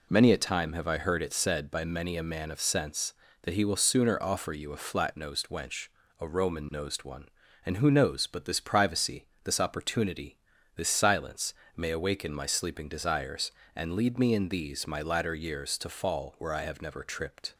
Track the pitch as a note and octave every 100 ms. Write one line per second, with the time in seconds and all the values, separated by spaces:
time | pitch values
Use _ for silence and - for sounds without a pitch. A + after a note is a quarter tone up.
0 | _ G2+ B2 G2 - F2+ D#2+ E2 E2 D#2
1 | F#2 E2+ D#2 - G2+ D#2+ D2 E2 E2 E2+
2 | F2 E2+ E2 D#2+ D#2 D2 - F#2+ D2+ -
3 | - - - _ - F#2 G#2 G2 - B2+
4 | A#2 G2+ F#2 G2 - D#2 D2 D2+ - G2
5 | E2 - D2+ C#2+ - F2 B1+ - - _
6 | _ _ E2 F2 F#2 E2 D2 D2 D2 -
7 | C2+ C2 D2+ _ _ - - F#2 D3 C#3+
8 | G#2+ C2+ - - - F#2+ - G#2 G2+ -
9 | - - _ _ - - F2+ - - -
10 | G2+ E2 C#2+ _ _ _ _ - - -
11 | G#2 F#2+ C#2 - - - - - E2 D#2+
12 | F#2 G2 E2 D2 C#2+ - F2+ D2+ D2 D#2
13 | E2+ D#2 C#2 D#2 - _ - - E2 F2+
14 | A#2+ A#2+ B2 A2 F2+ F#2 D2 C#2 - D2+
15 | D#2 E2+ E2+ D#2+ E2 D2 C#2 - - -
16 | F#2+ D#2 C#2 - D#2+ D2+ D#2+ D2+ D#2 D2
17 | - - D2+ - -